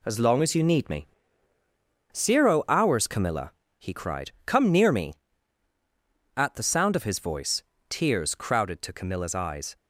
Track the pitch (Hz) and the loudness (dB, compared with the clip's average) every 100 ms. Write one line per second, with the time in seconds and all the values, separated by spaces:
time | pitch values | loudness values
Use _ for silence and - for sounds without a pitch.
0 | - 110 117 127 156 165 165 160 - 76 | -6 0 2 4 2 2 2 2 0 -8
1 | - _ _ _ _ _ _ _ _ _ | -8 _ _ _ _ _ _ _ _ _
2 | _ - - 269 262 156 - 156 214 120 | _ -6 2 4 6 4 2 2 4 2
3 | - 110 90 78 67 _ _ _ - - | 0 0 -2 -2 -8 _ _ _ -12 -8
4 | 90 71 67 _ - 254 240 170 220 117 | -6 -6 -10 _ -2 2 4 4 4 2
5 | 73 - _ _ _ _ _ _ _ _ | -2 -10 _ _ _ _ _ _ _ _
6 | _ _ _ - 139 - - 165 147 - | _ _ _ -4 -4 -2 -2 0 0 0
7 | 104 98 87 73 69 - _ _ _ - | -2 -4 -4 -6 -4 -6 _ _ _ -4
8 | 160 104 76 - - 117 98 85 - - | 0 0 -2 -8 -2 0 0 -6 -10 -8
9 | 92 92 87 92 87 73 - - | -6 -4 -4 -4 -6 -6 -12 -14